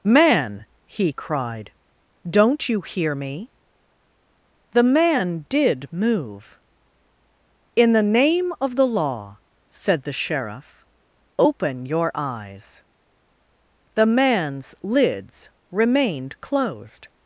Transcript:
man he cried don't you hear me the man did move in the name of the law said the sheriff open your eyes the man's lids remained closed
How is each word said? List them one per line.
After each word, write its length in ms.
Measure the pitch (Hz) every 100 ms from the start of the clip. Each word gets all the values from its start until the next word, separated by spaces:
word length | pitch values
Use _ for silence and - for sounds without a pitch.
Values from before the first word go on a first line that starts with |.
man 600 | 202 254 330 190 117 101 - _
he 280 | _ - 175
cried 580 | - - 147 120 113 104 _ _ _ _ _ 175
don't 400 | 202 220 294 -
you 140 | 214
hear 320 | - 196 156
me 380 | 139 139 143 240 _ _ _ _ _ _ _ _ _ _ _ _
the 120 | 240
man 640 | 247 285 339 294 180 165 147
did 420 | 277 269 131 139
move 680 | 165 226 214 123 101 - _ _ _ _ _ _ _ _ _ _ _ _
in 160 | - 233
the 120 | 226
name 480 | 208 220 294 349 359 339
of 160 | 269
the 120 | 247 262
law 520 | 220 147 117 101 104 _ _ _
said 340 | - - 160
the 80 | 143
sheriff 760 | 135 - 151 110 110 - _ _ _ _ _ _ -
open 480 | 277 - 156 127
your 260 | 127 160 165
eyes 680 | - 143 117 101 98 - - _ _ _ _ _ _ _ _ _ _ _
the 100 | -
man's 680 | 220 240 269 220 151 139 - -
lids 680 | 190 254 220 98 95 - - _ _
remained 720 | 185 233 262 254 143 131 -
closed 680 | - 277 240 110 107 - - _